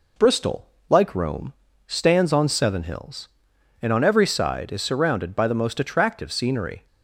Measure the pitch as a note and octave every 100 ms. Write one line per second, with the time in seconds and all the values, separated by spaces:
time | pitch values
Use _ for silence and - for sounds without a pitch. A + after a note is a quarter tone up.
0 | _ _ A#3 - F2 - - _ _ E3
1 | G3+ F#2 D#2+ D2+ C3+ _ _ _ _ -
2 | E3 F3+ F3 D3 D3+ - A2+ F#2+ E2 C#2
3 | - - - _ _ _ _ _ A#2 A2+
4 | E3 A3 G3 - D2+ C2 - F#2+ - C3
5 | D#3+ A2 F2 G2 A2+ A#2 A2+ - C#3 -
6 | G#3+ - D#2 - A#2+ C3 D#2+ - _ _